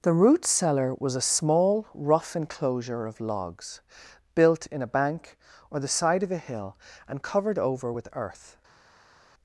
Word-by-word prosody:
The 175 - +4
root 240 - +6
cellar 135 -7 +3
was 130 0 -3
a 130 - -3
small, 175 - +3
rough 155 +4 0
enclosure 125 -7 -4
of 110 +1 -11
logs, 100 -6 -8 0.5
built 165 -1 +5
in 150 -2 -8
a 125 - -5
bank 140 +7 -2 0.3
or 150 - -6
the 140 -1 -5
side 175 +6 +2
of 195 - -4
a 185 - -2
hill 105 -9 -11 0.3
and 135 +1 -10
covered 200 +7 -1
over 130 -2 -2
with 120 -1 -8
earth. - - -11
140 Hz, 160 wpm, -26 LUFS, 125-170 Hz, 0.5 s, root